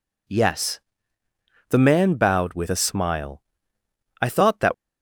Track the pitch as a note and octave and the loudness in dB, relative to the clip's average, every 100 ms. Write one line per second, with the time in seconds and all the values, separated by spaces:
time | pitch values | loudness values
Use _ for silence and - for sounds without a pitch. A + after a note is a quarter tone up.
0 | _ _ _ G2+ G#2 D#2+ - - _ _ | _ _ _ -2 0 -2 -8 -10 _ _
1 | _ _ _ _ _ _ _ B2+ C3 D#3 | _ _ _ _ _ _ _ 2 4 4
2 | F#3+ C#3 G#2+ F#2+ F2 E2+ E2+ F#2 - G2+ | 2 2 2 2 -2 -4 -4 -2 -2 -2
3 | F2 D#2+ C#2+ C#2+ _ _ _ _ _ _ | -2 -4 -8 -16 _ _ _ _ _ _
4 | _ _ B2+ - G3+ - G#2 - _ _ | _ _ -4 0 0 2 -2 -2 _ _